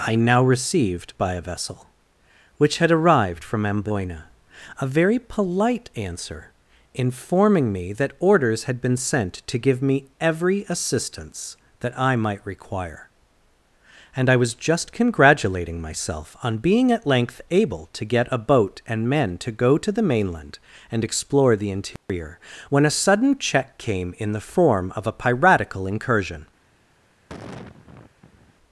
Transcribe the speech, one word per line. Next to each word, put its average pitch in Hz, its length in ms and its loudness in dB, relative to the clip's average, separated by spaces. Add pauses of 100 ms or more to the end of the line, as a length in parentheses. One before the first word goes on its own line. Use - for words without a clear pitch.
I 113 120 0
now 120 260 4
received 127 760 0
by 92 140 0
a 87 100 -6
vessel - 480 -10 (640)
which 147 220 2
had 165 120 4
arrived 151 520 4
from 104 240 -2
Amboyna 101 640 -4 (480)
a 139 80 -4
very 175 320 2
polite 208 760 -2
answer 87 580 -10 (380)
informing 143 800 2
me 92 220 -6
that 139 260 -4
orders 147 440 2
had 127 180 -6
been 127 160 0
sent 117 480 -4
to - 140 -6
give 127 240 0
me 135 240 0 (120)
every 175 500 0
assistance - 880 -6 (260)
that 123 180 -6
I 131 160 2
might 107 280 -2
require; 92 680 -10 (1040)
and 127 120 0
I 131 100 6
was 120 180 0
just - 360 -2
congratulating 110 880 2
myself 78 640 -8
on 110 160 -4
being 220 340 2
at 226 140 0
length 123 340 0 (120)
able 151 420 0
to - 100 -8
get 117 280 0
a 127 80 -2
boat 113 480 2
and 113 200 -2
men 123 300 0
to - 140 -8
go 123 260 2
to 208 140 -2
the 202 100 -2
mainland 98 560 -2 (340)
and 113 120 -2
explore 131 520 2
the 101 140 -6
interior, 90 680 -10 (280)
when 143 180 4
a 147 140 0
sudden 240 360 4
check - 420 -4
came 92 400 -4
in 107 120 -4
the 107 100 -4
form 104 540 2
of 107 140 -4
a 110 40 -4
piratical 123 760 2
incursion. 98 580 -2 (2250)